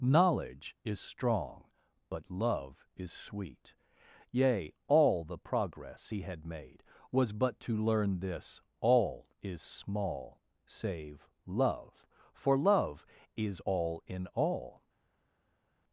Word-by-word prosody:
Knowledge 140 Hz, -, +4 dB
is 105 Hz, -4 st, -3 dB
strong, -, -, -2 dB, 0.4 s
but -, -, -7 dB
love 90 Hz, -, -2 dB
is 90 Hz, -3 st, -8 dB
sweet; 100 Hz, -5 st, -10 dB, 0.6 s
Yea, 125 Hz, -10 st, +3 dB
all 145 Hz, -, +7 dB
the 85 Hz, +2 st, -8 dB
progress -, -, -4 dB
he 105 Hz, -2 st, -4 dB
had 90 Hz, -4 st, -8 dB
made 80 Hz, -2 st, -11 dB, 0.3 s
Was 130 Hz, -5 st, +3 dB
but 125 Hz, +3 st, +1 dB
to 115 Hz, -2 st, -2 dB
learn 105 Hz, -4 st, +2 dB
this 95 Hz, -2 st, -5 dB, 0.2 s
all 120 Hz, -3 st, +4 dB
is 90 Hz, -5 st, -6 dB
small 95 Hz, -13 st, -5 dB, 0.2 s
Save 75 Hz, -3 st, -6 dB, 0.2 s
love, -, -, 0 dB, 0.3 s
for 135 Hz, 0 st, +3 dB
love 150 Hz, -, +4 dB, 0.3 s
is 105 Hz, -4 st, -2 dB
all 85 Hz, -3 st, 0 dB
in 90 Hz, 0 st, -6 dB
all. -, -, -1 dB
100 Hz, 115 wpm, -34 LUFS, 85-120 Hz, 0.6 s, all